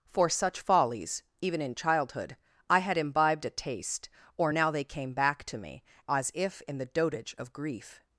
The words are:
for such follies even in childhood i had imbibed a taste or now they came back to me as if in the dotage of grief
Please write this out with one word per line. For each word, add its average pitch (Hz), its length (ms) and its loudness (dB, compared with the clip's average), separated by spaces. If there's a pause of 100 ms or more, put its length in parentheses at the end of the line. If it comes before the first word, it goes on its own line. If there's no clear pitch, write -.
for 175 240 2
such - 320 -2
follies 120 600 2 (180)
even 170 200 -2
in 127 140 -4
childhood 143 640 0 (320)
i 180 100 6
had 185 180 0
imbibed 156 480 2
a 120 40 -2
taste - 600 -8 (280)
or 156 160 2
now 160 180 4
they 147 140 -2
came 131 300 -8
back 139 320 2
to 117 120 -10
me 78 240 -14 (260)
as 139 260 0
if 185 280 -4
in 139 160 -8
the 131 80 -4
dotage 147 520 -2
of 123 160 -12
grief 143 480 -10 (160)